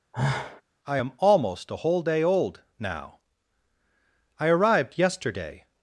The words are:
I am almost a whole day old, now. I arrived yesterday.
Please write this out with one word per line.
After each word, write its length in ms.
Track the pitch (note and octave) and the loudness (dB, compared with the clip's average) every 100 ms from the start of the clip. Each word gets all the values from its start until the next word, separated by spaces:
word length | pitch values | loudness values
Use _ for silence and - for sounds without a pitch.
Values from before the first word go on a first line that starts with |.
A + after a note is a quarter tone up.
| _ B2 C#3 C3 - - _ _ - | _ -2 -2 -2 -8 -18 _ _ -6
I 120 | |
am 160 | C#3 B2 - | -4 -4 0
almost 540 | G3 G3+ G#2+ F2+ - | 4 4 2 -6 -10
a 60 | G#2 | -4
whole 260 | D#3 F3+ | -2 0
day 200 | E3 D#3+ | 0 0
old, 380 | E3 F#3+ A2+ - _ _ | 2 0 -2 -6 _ _
now. 400 | G2+ D#2+ C#2+ - _ _ _ _ _ _ _ _ _ _ _ _ | -8 -8 -12 -20 _ _ _ _ _ _ _ _ _ _ _ _
I 80 | D#3 | 0
arrived 500 | E3+ G#3+ G3+ B2+ - | 4 4 2 0 0
yesterday. 680 | F3+ - B2+ F#2+ D#2 - _ _ | 0 0 -6 -6 -10 -14 _ _